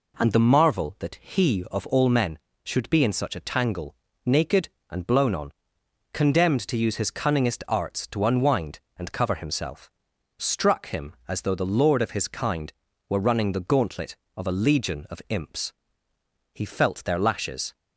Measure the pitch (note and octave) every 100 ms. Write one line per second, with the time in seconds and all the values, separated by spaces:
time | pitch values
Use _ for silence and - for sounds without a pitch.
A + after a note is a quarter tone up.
0 | _ - A2+ G#2+ A#2 C#3 D#3+ G2+ D2+ -
1 | F2 - - - F3 G2 F2+ G2 - C3+
2 | B2+ B2 F#2 D#2 _ _ - B2+ - E3
3 | A#2+ - F#2+ F#2 - C3 B2 E2+ C#2+ _
4 | _ _ - C#3 E3 G3 - _ _ F#2
5 | F2 B2+ C3+ E2+ C#2+ _ _ _ _ _
6 | _ - D3 D3 E3+ C3+ - A2+ A2+ G#2+
7 | G#2+ - D3 D3 B2 - - A2 E2+ -
8 | - G#2 G#2+ B2+ C#3 A2+ D#2 - _ -
9 | F2+ - A#2+ F#2+ D#2+ - C#2+ C2+ - _
10 | _ _ _ _ - - G3+ - - E2
11 | C#2+ - - F#2 G2 F#2 F#2 G#2+ D3+ C3+
12 | A2+ G#2 - - A#2+ E2+ D#2 _ _ _
13 | _ G2+ G#2 A#2 G2+ F#2+ F#2 C#3 G#2+ -
14 | - - _ - F#2 F#2 A#2+ D3 G2+ D2
15 | - - - G#2 E2 - - _ _ _
16 | _ _ _ _ _ - G#2 - G#2+ -
17 | - F2 G#2+ G2+ - C2+ - _ _